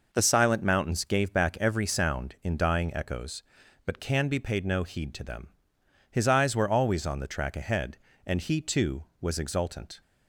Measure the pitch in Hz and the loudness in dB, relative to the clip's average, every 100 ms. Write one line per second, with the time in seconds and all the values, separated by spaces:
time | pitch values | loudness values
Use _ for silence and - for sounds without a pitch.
0 | _ - - 117 117 110 98 95 80 87 | _ 0 4 6 4 4 2 2 2 -4
1 | - 98 101 92 85 - 110 110 101 - | 0 0 2 2 0 2 0 0 -2 0
2 | 85 65 65 - 90 80 85 85 85 - | 0 0 -6 -6 -4 2 2 2 0 -4
3 | - 62 62 - _ _ - _ - - | -6 -8 -8 -14 _ _ -20 _ -8 -8
4 | - 135 143 139 113 104 95 92 87 - | 0 0 2 -2 -2 -2 2 0 0 -4
5 | 73 - - 58 62 _ _ _ _ _ | -6 -8 -12 -12 -14 _ _ _ _ _
6 | _ 127 113 131 139 117 104 113 127 87 | _ 0 4 4 4 2 2 2 2 0
7 | 80 69 67 - 69 76 - 107 64 - | 0 -4 -6 -4 -4 -4 -2 -2 -2 -10
8 | _ _ - 90 - 156 - 143 87 67 | _ _ -4 -4 0 -2 0 0 0 -2
9 | - _ 87 82 73 92 87 - - - | -12 _ -4 -2 -2 -2 -4 -8 -14 -18
10 | _ _ | _ _